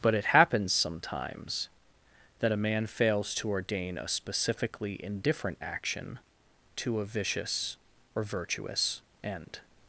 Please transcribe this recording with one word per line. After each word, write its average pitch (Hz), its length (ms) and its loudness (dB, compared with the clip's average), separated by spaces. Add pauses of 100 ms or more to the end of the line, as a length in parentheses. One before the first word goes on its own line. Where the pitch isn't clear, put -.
But 113 140 4
it 104 100 0
happens 117 480 6
sometimes - 920 -4 (720)
that 113 120 4
a 107 60 2
man 110 300 2
fails 107 480 2
to - 140 -2
ordain 92 480 -2
a 57 100 -6
specifically - 920 -2
indifferent 101 600 -2
action - 560 -6 (600)
to 113 220 0
a 101 60 0
vicious 98 680 -2 (400)
or 110 80 0
virtuous - 760 -2 (220)
end. 92 360 -8 (300)